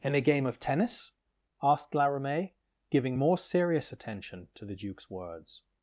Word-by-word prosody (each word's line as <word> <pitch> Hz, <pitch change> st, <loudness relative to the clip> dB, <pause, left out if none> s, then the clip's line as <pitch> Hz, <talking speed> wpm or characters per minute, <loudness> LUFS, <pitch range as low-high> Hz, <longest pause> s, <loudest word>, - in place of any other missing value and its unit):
"In 140 Hz, +1 st, +1 dB
a 140 Hz, -, +5 dB
game 140 Hz, -1 st, +4 dB
of 120 Hz, -1 st, -5 dB
tennis?" 235 Hz, +5 st, 0 dB, 0.5 s
asked 145 Hz, +1 st, +3 dB
La 145 Hz, -2 st, +5 dB
Ramee, 140 Hz, +6 st, -2 dB, 0.3 s
giving 130 Hz, -3 st, +2 dB
more 160 Hz, +7 st, +4 dB
serious 175 Hz, -5 st, +1 dB
attention 100 Hz, -7 st, -11 dB
to 110 Hz, -, -14 dB
the 100 Hz, -2 st, -9 dB
duke's 100 Hz, -1 st, -11 dB
words. 85 Hz, -4 st, -11 dB
140 Hz, 165 wpm, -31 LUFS, 105-150 Hz, 0.5 s, a